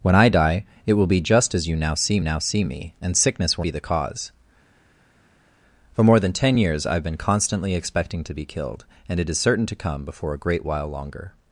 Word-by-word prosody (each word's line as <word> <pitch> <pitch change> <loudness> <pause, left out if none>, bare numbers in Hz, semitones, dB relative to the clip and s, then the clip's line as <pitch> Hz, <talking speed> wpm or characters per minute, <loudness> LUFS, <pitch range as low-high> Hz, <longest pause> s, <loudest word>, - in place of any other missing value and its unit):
When 95 0 +4
I 110 +5 +9
die 90 0 +2 0.2
it 110 - +5
will 105 -1 +4
be 90 0 +2
just 115 +8 +4
as 85 -4 -1
you 80 - -2
now 80 -1 -1
see 100 +6 +1
now 80 -2 -2
see 105 +5 0
me, 85 -2 -8
and 90 -2 -3
sickness - - +3
will - - -5
be - - -2
the - - -7
cause. - - -4 1.6
For 115 - +3
more 115 0 +8
than 95 -3 -1
ten 130 +5 +3
years 80 -10 +1
I've 80 +1 -2
been 80 -1 -5
constantly 100 -1 0
expecting 85 -1 -4
to - - -10
be 75 0 -9
killed, - - -9 0.2
and 90 -1 -3
it 85 - -3
is 80 0 -1
certain 115 +1 +2
to 105 - -7
come 75 -8 -7
before 75 +1 -8
a 70 - -10
great 85 -1 -2
while 75 -1 -4
longer." 70 -1 -12
90 Hz, 225 wpm, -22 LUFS, 80-105 Hz, 1.6 s, I